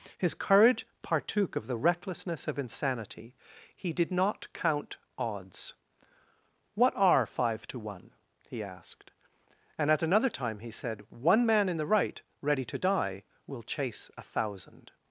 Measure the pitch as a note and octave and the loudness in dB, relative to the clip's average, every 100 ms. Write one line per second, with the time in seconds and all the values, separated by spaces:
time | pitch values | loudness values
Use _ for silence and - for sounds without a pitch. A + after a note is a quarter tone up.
0 | - - F3+ - - G3 A#3 A#3+ - _ | -20 -2 -2 0 4 8 8 4 -6 _
1 | - D#3 - G#3 G3 C3+ A2 A#2 D3 F3 | -2 -2 0 0 0 -2 -2 2 2 2
2 | G3 E3+ F#3 E3 - C3+ B2+ - C#3+ B2 | -6 -6 -6 -4 -4 -4 -6 -2 -2 -2
3 | A2 - A2+ _ - - - _ F3+ D3+ | -6 -12 -16 _ -20 -20 -20 _ -4 0
4 | E3 F3+ F#3+ - - - E3 D3 B2 - | 0 2 0 -2 -14 -2 0 0 -4 -16
5 | _ - A#2 G2+ F#2+ - - - _ _ | _ -6 -4 -4 -8 -12 -12 -14 _ _
6 | _ _ _ _ _ _ _ - B3 B3 | _ _ _ _ _ _ _ 2 2 4
7 | G3 D3 A2+ - A#2+ A2 - B2 G#2+ F#2+ | 4 6 2 0 0 0 -6 -8 -6 -8
8 | - _ _ _ _ A#2+ G2+ F2+ - - | -14 _ _ _ _ -6 -6 -8 -16 -18
9 | - _ _ _ _ _ _ - D3+ D#3 | -20 _ _ _ _ _ _ -2 2 2
10 | D#3+ G3+ B3+ - B2 G#2+ A#2 - B2+ G#2+ | 4 2 2 -2 -4 -4 -8 -6 -6 -6
11 | G#2+ A#2+ C#3 A3 A#3 G#3+ F#3+ E3 D#3 G#3 | -10 -2 2 4 4 2 2 -2 2 2
12 | A#2 - _ _ C#3+ C#3 B2+ C3 F#3 F#3+ | 0 -6 _ _ 0 0 0 0 0 2
13 | G2 G2+ _ _ - B2+ - - C3 - | -2 -4 _ _ -10 -10 -6 -4 -4 -6
14 | - - - C3 A2 G2 - G2+ G#2+ _ | -12 -14 -6 -2 -2 -4 -12 -18 -20 _
15 | _ | _